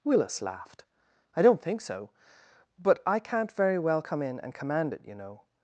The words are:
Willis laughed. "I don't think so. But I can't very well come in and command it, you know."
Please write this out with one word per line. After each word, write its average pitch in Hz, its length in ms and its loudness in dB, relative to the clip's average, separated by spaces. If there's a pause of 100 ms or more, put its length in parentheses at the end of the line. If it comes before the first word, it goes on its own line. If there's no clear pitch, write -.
Willis 226 380 2
laughed. 92 420 -10 (520)
"I 170 80 2
don't 226 180 6
think 208 180 -4
so. 98 300 -10 (720)
But 190 240 4
I 214 140 2
can't 220 320 -2
very 190 260 2
well 160 240 2
come 151 220 -4
in 131 200 -4
and 127 120 -10
command 147 400 -2
it, - 140 -10
you 104 100 -14
know." 101 280 -14 (200)